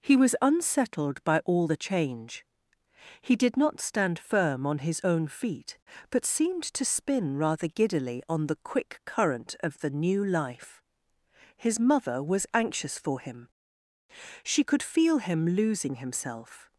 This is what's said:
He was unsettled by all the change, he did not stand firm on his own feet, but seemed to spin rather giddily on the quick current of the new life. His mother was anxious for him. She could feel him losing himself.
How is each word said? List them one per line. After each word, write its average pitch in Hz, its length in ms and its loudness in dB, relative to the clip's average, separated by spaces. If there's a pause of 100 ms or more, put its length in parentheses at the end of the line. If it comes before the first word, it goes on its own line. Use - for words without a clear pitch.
He 277 160 6
was 254 240 6
unsettled 254 800 0
by 160 200 4
all 175 240 2
the 156 100 2
change, 127 720 -4 (760)
he 247 140 4
did 240 200 2
not 285 240 2
stand 185 380 0
firm 143 480 0
on 147 140 0
his 156 240 -4
own 165 240 2
feet, - 500 -8 (320)
but 247 160 0
seemed 339 380 0
to - 220 -6
spin 190 520 -2
rather 156 300 0
giddily 151 640 -2
on 156 180 0
the 156 100 -2
quick - 480 -6
current 143 560 -2
of 156 180 -4
the 156 100 -4
new 175 340 0
life. 156 580 -4 (760)
His 226 240 -2
mother 233 440 2
was 185 300 0
anxious - 440 -2
for 135 220 -4
him. 120 300 -14 (920)
She - 200 0
could - 200 2
feel 330 340 4
him 170 280 0
losing 185 500 0
himself. 123 760 -10 (100)